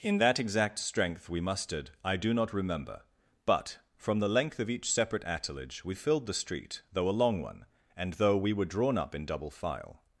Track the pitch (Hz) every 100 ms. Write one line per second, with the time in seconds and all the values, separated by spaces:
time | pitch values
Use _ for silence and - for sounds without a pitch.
0 | 110 101 117 127 113 107 104 - - -
1 | 90 82 - 85 90 95 - 80 69 -
2 | 95 95 110 117 110 101 92 80 62 50
3 | _ _ _ _ - 87 - - _ _
4 | - 107 101 117 151 - 110 120 - -
5 | 110 107 - 82 - 69 64 - 90 95
6 | 147 156 113 92 - 78 - - _ 95
7 | 90 104 120 95 60 50 - _ _ -
8 | 90 85 104 101 104 101 90 95 131 113
9 | 67 73 76 76 73 - 87 67 50 50
10 | _ _